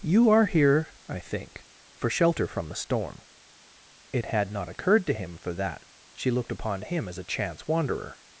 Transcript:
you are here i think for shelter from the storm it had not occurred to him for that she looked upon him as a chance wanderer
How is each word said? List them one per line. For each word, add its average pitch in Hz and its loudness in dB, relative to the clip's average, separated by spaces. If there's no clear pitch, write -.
you 214 6
are 220 8
here 151 4
i 92 -6
think - -8
for - -2
shelter 139 2
from 82 -6
the 82 -10
storm 107 -6
it 123 -2
had 104 0
not 98 -6
occurred 185 0
to 139 0
him 87 -6
for 87 -6
that 92 -6
she - -2
looked 120 -2
upon 101 -4
him 151 -4
as 92 -10
a 90 -10
chance 87 -6
wanderer 123 -2